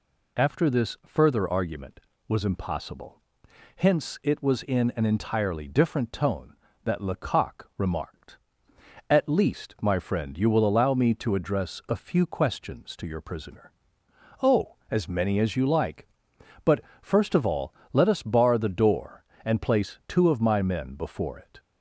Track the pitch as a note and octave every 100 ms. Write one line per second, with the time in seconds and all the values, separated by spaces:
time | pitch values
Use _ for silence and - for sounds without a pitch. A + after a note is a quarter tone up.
0 | _ _ _ - C#3+ - D#3+ B2 A2+ -
1 | _ - D#3 B2 F2+ F#2 F2+ D2+ C2 -
2 | _ _ _ A2 G2+ F2+ - D2 - C#2
3 | B1 _ _ _ _ - - - F#3+ E3+
4 | - - D3 D3 C#3 B2+ - B2+ A#2+ A#2+
5 | A2+ G#2+ - A2+ G2+ D#2+ D2 G2+ D#3+ D3
6 | A#2+ - C#3+ D#2+ - _ _ _ - G#2
7 | G2 F#2 - E3 - - - - F#2+ E2+
8 | - _ - - _ _ _ _ - -
9 | _ D3+ - D#3 F3 - - - G#2 F#2+
10 | - F#2 C#2+ D2+ A2+ A2 G#2+ G#2+ C3 C3
11 | A#2+ A2 A#2+ G2 E2 G2 F2+ - - G2+
12 | - F3 F3 - C#3+ - - D2+ - -
13 | E2+ D#2 - E2 - - - _ _ _
14 | _ _ - - C4 C4 - _ _ A#2
15 | E2+ F2 F#2 G2+ A2 C3 C3 D#3+ G2 -
16 | _ _ _ _ - - - C#3 - _
17 | - G3+ G3+ F3 A2+ D2+ C#2 _ _ B2+
18 | F#3+ G3+ G#2+ A#2 B2 A#2+ A2 F2+ A2 D#2
19 | - - _ _ A2+ A2+ - A2+ G2+ -
20 | - - F3 B2+ A2+ G#2 F#2+ F2 C2 C#2
21 | - - D#2+ - - - _ _